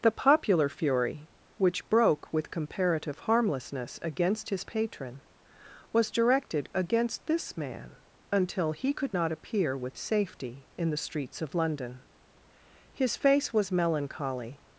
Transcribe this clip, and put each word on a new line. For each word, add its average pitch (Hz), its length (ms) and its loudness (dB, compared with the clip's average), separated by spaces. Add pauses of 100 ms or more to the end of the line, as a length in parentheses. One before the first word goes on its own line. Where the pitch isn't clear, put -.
The 226 80 6
popular 208 560 4
fury, 135 600 -2 (280)
which 180 320 0
broke 214 440 2
with 156 160 0
comparative 165 680 -2
harmlessness 147 800 -2
against 175 480 0
his 190 140 -4
patron, 139 600 -6 (720)
was 226 200 2
directed 233 640 0
against 226 540 0
this - 300 -2
man, 139 400 -8 (340)
until 185 400 0
he 262 220 -2
could 269 240 -4
not 170 180 0
appear 147 460 0
with 127 200 -6
safety 143 720 -4 (100)
in 170 120 0
the 151 80 0
streets - 440 -6
of 160 140 -6
London. 139 460 -2 (920)
His 254 240 0
face 277 380 4
was 214 180 2
melancholy. 143 880 0 (200)